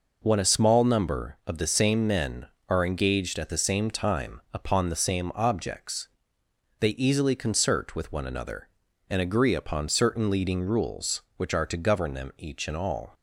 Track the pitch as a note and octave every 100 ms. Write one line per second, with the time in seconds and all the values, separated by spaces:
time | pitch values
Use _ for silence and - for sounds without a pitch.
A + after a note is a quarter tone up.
0 | _ _ A2 G#2 F#2+ - A2 A#2 A#2+ A#2
1 | F2 C2 A#1 - - D2+ - - G#2+ A2
2 | A2 G2 C2+ A#1+ - _ - F#2 F2 F2+
3 | G2+ G2 F#2 - D#2+ E2 - G2 A2 -
4 | G#2 E2 A1+ A1 _ F#2 - F#2+ F2+ E2
5 | - F2+ F2+ - A#2 F#2 - - - -
6 | - _ _ _ _ _ _ _ A2 A2+
7 | C3 C#3 C#3 C3 A2+ G#2 - F#2 - -
8 | - D2+ C2 B1 - G#1 - _ _ _
9 | _ F#2+ F2+ G#2+ C3 D#2+ - D2+ D2+ -
10 | A#2 A#2 G#2+ G2 F2+ F2+ F#2 A2+ C#2 G1+
11 | - - _ _ F2+ E2+ D#2+ F2 F#2+ G2+
12 | D#2+ C2 C2+ - E2 C#2 - D2+ F#2+ B1
13 | A1+ _